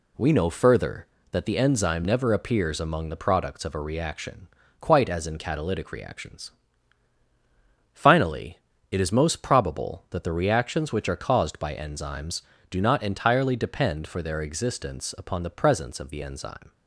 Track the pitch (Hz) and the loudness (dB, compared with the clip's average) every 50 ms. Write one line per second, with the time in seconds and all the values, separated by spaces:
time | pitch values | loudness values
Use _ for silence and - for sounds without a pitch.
0 | _ _ _ - 113 147 170 110 85 85 - - - 123 127 110 78 65 50 - | _ _ _ 0 2 4 4 4 4 2 0 4 6 6 6 6 4 0 -4 -8
1 | - _ _ _ _ _ - 90 - - 95 87 127 143 143 107 98 82 82 82 | -14 _ _ _ _ _ -4 -2 -2 0 0 2 2 2 2 2 2 0 0 0
2 | 82 92 110 131 131 117 107 95 - - 123 107 87 80 76 - 82 80 80 78 | 2 0 0 2 2 2 2 2 0 0 0 2 2 0 -2 -4 -4 -4 -4 -4
3 | 80 78 76 - - - 92 90 78 73 - - - 80 - 78 73 76 78 80 | -4 -6 -8 -4 0 2 2 2 2 -2 -10 -8 -10 -8 -6 -6 -6 -4 -4 -4
4 | 80 78 73 - - - 78 - 92 - _ _ _ _ _ _ - - 160 143 | -4 -6 -8 -8 -12 -12 -12 -14 -20 -20 _ _ _ _ _ _ 2 4 4 4
5 | 117 95 87 85 76 80 78 80 - 82 78 73 76 87 95 69 73 - - 55 | 4 2 -2 -4 -4 -6 -8 -6 -6 -6 -6 -4 -2 -4 -4 -4 -4 -8 -10 -12
6 | 50 50 - - - - - - - - _ _ _ _ _ _ _ _ _ _ | -12 -14 -14 -16 -16 -18 -16 -18 -18 -18 _ _ _ _ _ _ _ _ _ _
7 | _ _ _ _ _ _ _ _ _ _ _ _ _ _ _ _ _ _ _ - | _ _ _ _ _ _ _ _ _ _ _ _ _ _ _ _ _ _ _ 4
8 | - 147 165 170 104 82 73 60 55 - - _ _ _ _ _ _ _ - 95 | 6 6 8 8 4 0 -2 -6 -10 -12 -14 _ _ _ _ _ _ _ 0 0
9 | 95 87 104 123 147 165 - - - - 143 131 104 92 71 - 58 50 - 92 | 0 2 4 4 4 4 2 -4 2 6 6 6 6 4 -4 -4 -8 -8 -8 -12
10 | _ _ - 87 - 90 82 85 90 101 110 117 123 - - 165 156 147 - 107 | _ _ -8 -4 -4 -2 0 0 2 4 2 2 0 0 -2 -4 -2 -2 -4 -2
11 | - - 87 - - - 127 117 85 78 - - 76 76 71 - 76 76 73 71 | -2 -2 -4 -4 0 2 2 2 2 0 -4 -6 -8 -6 -6 -8 -8 -10 -8 -8
12 | 76 71 71 71 76 80 - - _ _ _ _ _ _ - 92 95 113 139 - | -8 -8 -8 -8 -8 -8 -8 -10 _ _ _ _ _ _ -2 0 2 2 2 2
13 | 107 101 98 - - 117 120 131 135 131 127 113 - 98 - - 143 104 76 78 | 0 -4 -4 2 2 4 4 4 2 0 0 0 -2 -6 -2 0 0 0 0 -4
14 | 78 - - 92 80 80 78 78 78 76 78 - 117 123 - - - 71 67 - | -8 -8 -8 -6 -4 -4 -4 -4 -4 -6 -4 -4 -4 -4 -4 -4 -8 -10 -8 -8
15 | - - - - - - 95 87 85 82 - - - 151 131 90 69 60 - - | -10 -10 -10 -12 -8 -6 -4 -4 -4 -6 -4 2 4 4 4 2 -2 -10 -10 -12
16 | 67 67 73 73 71 71 69 67 - 52 50 - - - _ _ _ | -10 -10 -8 -8 -8 -8 -10 -10 -10 -12 -14 -14 -20 -20 _ _ _